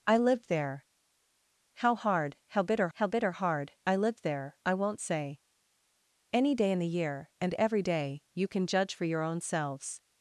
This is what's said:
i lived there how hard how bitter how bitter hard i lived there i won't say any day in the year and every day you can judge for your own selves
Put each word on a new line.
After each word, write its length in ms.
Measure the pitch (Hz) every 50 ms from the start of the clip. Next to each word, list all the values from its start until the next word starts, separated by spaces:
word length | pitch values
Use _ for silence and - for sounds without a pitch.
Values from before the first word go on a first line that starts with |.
| _
i 100 | 208 220
lived 320 | 233 240 247 254 233 - -
there 380 | 180 156 147 139 135 143 _ _ _ _ _ _ _ _ _ _ _ _ _ _ _ _ _ _ _
how 180 | - - 240 240
hard 440 | 226 - 214 190 170 151 143 - _ _
how 160 | _ - 208 185
bitter 260 | 175 220 220 190 170
how 160 | - - 214
bitter 240 | 196 226 233 240 190
hard 400 | 170 - 196 175 160 147 143 - - _ _
i 80 | 190 190
lived 280 | 196 208 226 226 - -
there 340 | 165 147 139 135 143 - _ _
i 80 | 180 185
won't 260 | 190 196 208 208 -
say 400 | - - 175 156 147 139 143 _ _ _ _ _ _ _ _ _ _ _ _ _ _ _ _ _ _ _ -
any 200 | 240 262 285 285
day 180 | 233 214 196
in 80 | 190 180
the 180 | 170 170 165
year 320 | 175 165 151 143 139 160 _ _ _
and 140 | 180 180 -
every 280 | - 214 220 220 208
day 440 | 180 185 170 156 143 139 139 147 _ _ _
you 140 | 175 190 190
can 180 | - 196 185
judge 300 | 170 - 190 196 190 -
for 80 | - 175
your 180 | 165 160 160
own 180 | 160 160 165 170
selves 600 | - - - 160 151 143 135 139 - - - - _ _ _ _